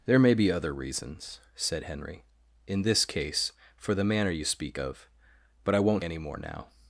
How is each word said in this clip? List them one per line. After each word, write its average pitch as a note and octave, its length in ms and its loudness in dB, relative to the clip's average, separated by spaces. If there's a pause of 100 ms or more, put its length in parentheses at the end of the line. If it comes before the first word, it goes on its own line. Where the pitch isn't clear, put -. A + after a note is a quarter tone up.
"There B2+ 140 6
may B2+ 140 8
be G#2 180 4
other D#2+ 220 -2
reasons," C2+ 640 -10 (160)
said - 280 -4
Henry, D2+ 400 -12 (440)
"in G2 140 -2
this G#2+ 240 2
case, - 460 -4 (260)
for - 180 -2
the G2 80 0
manner G#2 280 2
you D#2 140 -4
speak - 340 -4
of.... C2+ 300 -6 (580)
But G2 100 2
I G2+ 40 4
won't G2+ 260 4
any E2 160 -6
more D2 200 -8
now." D2+ 300 -10 (220)